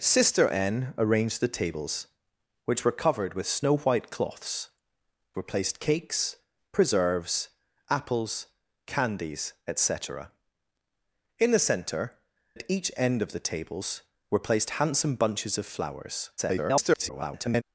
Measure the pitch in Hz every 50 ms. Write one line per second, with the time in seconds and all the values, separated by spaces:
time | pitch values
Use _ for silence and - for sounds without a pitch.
0 | - - - 254 240 - - - 151 - - 95 95 98 107 123 127 127 - -
1 | 113 107 110 110 110 113 - - 120 120 - - 95 85 78 76 76 73 - -
2 | - _ _ _ _ _ _ _ _ _ _ _ _ - 123 - - 120 - -
3 | - 165 139 113 98 90 - 95 95 - - - - 139 147 143 - 135 123 110
4 | - - - - 104 - - - - - - - - - _ _ _ _ _ _
5 | _ _ _ _ _ _ _ 95 92 - - 98 95 - - - - 151 151 165
6 | 165 - - - - - - _ _ _ _ _ _ _ - - 190 - 110 95
7 | 90 90 90 87 85 - - - - - _ _ _ _ _ _ _ - 139 139
8 | - - 123 117 113 104 - - - _ _ _ _ _ _ _ _ - - 143
9 | 131 117 104 92 87 80 73 - - - - _ _ - 85 - - - 85 76
10 | - - 67 69 76 - _ _ _ _ _ _ _ _ _ _ _ _ _ _
11 | _ _ _ _ _ _ _ _ 226 240 233 202 - - 120 92 87 - - 80
12 | 104 123 _ _ _ _ _ _ _ _ _ - - - 185 190 - - - -
13 | 127 123 123 117 104 - - 87 _ - - 80 78 - 82 87 98 - - -
14 | _ _ _ _ _ _ 104 101 - - 117 107 - - - - 147 160 139 -
15 | - 151 131 - 117 110 104 - - 107 - - 101 - - - 87 73 69 71
16 | - - - - - - _ - - 80 95 90 76 90 131 143 - - 160 -
17 | - - - 69 71 73 - - - 120 117 117 - _